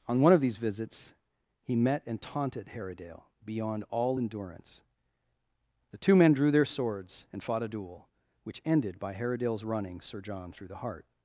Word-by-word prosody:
On 125 Hz, +2 st, +2 dB
one 165 Hz, +5 st, +10 dB
of 180 Hz, -, +7 dB
these 125 Hz, -6 st, 0 dB
visits 110 Hz, 0 st, -6 dB, 0.5 s
he 125 Hz, -, -2 dB
met 130 Hz, +5 st, +2 dB
and 115 Hz, -2 st, -6 dB
taunted 135 Hz, -8 st, -5 dB
Haredale 90 Hz, -3 st, -12 dB, 0.2 s
beyond 110 Hz, -1 st, -4 dB
all 125 Hz, +3 st, 0 dB
endurance. 105 Hz, -7 st, -7 dB, 1.1 s
The -, -, -15 dB
two 195 Hz, +1 st, +6 dB
men 165 Hz, -4 st, +10 dB
drew 145 Hz, +1 st, +4 dB
their 150 Hz, 0 st, +6 dB
swords 105 Hz, -9 st, -5 dB
and 100 Hz, -1 st, -10 dB
fought 115 Hz, +1 st, -2 dB
a 115 Hz, -, -3 dB
duel, 100 Hz, -5 st, -11 dB, 0.4 s
which -, -, -11 dB
ended 150 Hz, -, +1 dB
by 100 Hz, -1 st, -7 dB
Haredale's 120 Hz, 0 st, -3 dB
running 100 Hz, -6 st, -5 dB
Sir 105 Hz, -, -10 dB
John 95 Hz, -3 st, -10 dB
through -, -, -16 dB
the -, -, -14 dB
heart. -, -, -9 dB
110 Hz, 175 wpm, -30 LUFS, 100-130 Hz, 1.1 s, one